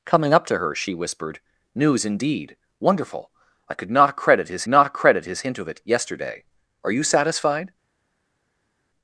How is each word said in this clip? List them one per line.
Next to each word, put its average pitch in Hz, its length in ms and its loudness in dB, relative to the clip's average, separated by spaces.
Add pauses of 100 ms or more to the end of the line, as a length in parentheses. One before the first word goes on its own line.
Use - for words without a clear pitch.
Coming 156 280 2
up 156 140 4
to 110 100 0
her 85 160 -4
she 92 220 -6
whispered: 82 460 -10 (340)
"News, 135 300 2
indeed! 107 520 -4 (220)
Wonderful! 151 500 -2 (400)
I - 60 -8
could 95 160 -10
not 139 240 4
credit 98 340 2
his 87 180 -6
not 139 240 4
credit 98 340 2
his 90 140 -8
hint 127 180 -8
of 92 100 -10
it 80 160 -12
yesterday. 73 640 -4 (380)
Are 95 80 -2
you 120 100 -2
satisfied?" 156 680 -2 (1300)